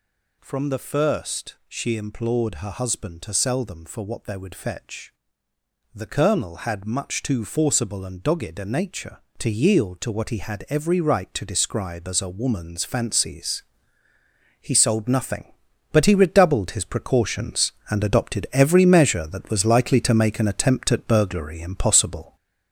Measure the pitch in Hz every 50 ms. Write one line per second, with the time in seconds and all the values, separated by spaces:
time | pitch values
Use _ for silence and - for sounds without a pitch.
0 | _ _ _ _ _ _ _ _ _ - - 131 143 147 135 127 - - - 143
1 | 151 151 123 85 - - - - - - - _ _ _ - - - 120 113 110
2 | 107 107 - - 117 113 120 120 117 110 90 73 87 104 95 - 127 120 - _
3 | - 95 85 82 - - 101 - - 131 123 131 127 113 87 82 82 - - 117
4 | 104 98 113 - _ - 101 95 95 95 - - - 120 95 - _ - - -
5 | - - _ _ _ _ _ _ _ _ _ _ _ _ _ _ _ _ _ 104
6 | 110 - - 143 151 202 220 170 107 87 82 - - 120 107 98 98 107 113 135
7 | 139 - - - - - 139 120 107 - - 156 156 147 - - 120 92 101 98
8 | 95 92 92 90 - 143 170 170 120 80 85 98 98 98 117 151 202 180 - -
9 | - - - - _ _ _ - - 120 104 107 135 196 214 160 107 90 90 -
10 | - 123 101 107 110 - 117 101 - - 104 98 - - 143 151 151 165 180 185
11 | 160 151 127 104 95 _ _ - 101 90 98 - - - - 113 98 87 85 85
12 | 82 92 92 - 98 92 92 98 123 131 113 90 82 85 85 85 - - - 123
13 | 117 110 - - - 85 78 - - - - - _ _ _ _ _ _ _ _
14 | _ _ _ _ _ _ _ _ _ _ _ _ _ - 135 - - 117 110 110
15 | 107 120 127 131 - - - - - - _ _ _ _ _ _ _ _ - 151
16 | 139 202 208 190 196 165 - 196 185 160 151 110 92 - - 95 - _ - 110
17 | - - 131 123 107 - - - 82 80 - - - - _ _ _ - 110 104
18 | 104 101 107 113 - - - 104 - - - 131 139 147 170 185 185 180 185 170
19 | 147 - - 87 78 78 82 98 - - 110 95 104 113 113 123 120 - 139 120
20 | - - 117 110 110 110 104 - 110 104 98 - - 139 131 123 - - 120 110
21 | - - 117 110 104 92 - 87 76 76 80 82 82 82 95 - - 113 - -
22 | - 82 80 82 - - _ _ _ _ _ _ _ _